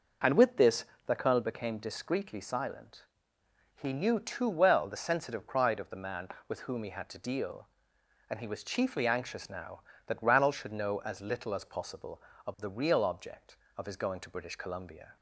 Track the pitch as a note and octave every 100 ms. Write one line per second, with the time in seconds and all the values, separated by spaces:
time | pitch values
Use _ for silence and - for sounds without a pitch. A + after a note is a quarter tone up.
0 | _ _ C3 D#3 B3 - A#2+ - - _
1 | - - C#3 B2 A2+ - A#2 G#2+ G#2+ -
2 | - F#3 G3+ G#2 - B2+ C3+ - G#2+ -
3 | _ _ _ _ _ _ _ _ C#3 C3+
4 | G3+ A#3 - - B3 E3 F#3 B2+ F2+ G2+
5 | - E3+ - A2+ - C3+ B2 A2 F#2 F#2+
6 | F#2+ F2+ F2+ - _ G#2+ - B2 G#2 G2
7 | F2 - A#2+ C3+ F#2+ G1+ - _ _ _
8 | _ _ _ G#2+ A2 G#2 - - B3+ -
9 | A#2 B2 B2+ G2+ - F#2 E2 F2+ - -
10 | - - A2+ C3 C#3+ C#3 - G#2+ G#2 G2+
11 | G#2+ G2 G2+ A#2+ A2+ G2 - - - E2+
12 | - E2+ - - - G2 G2+ G2 D3+ D3+
13 | G2 F2+ - - - - _ - G2+ F#2
14 | G2+ F#2 - F2+ E2+ - F#2 F2+ F2+ D#2+
15 | - -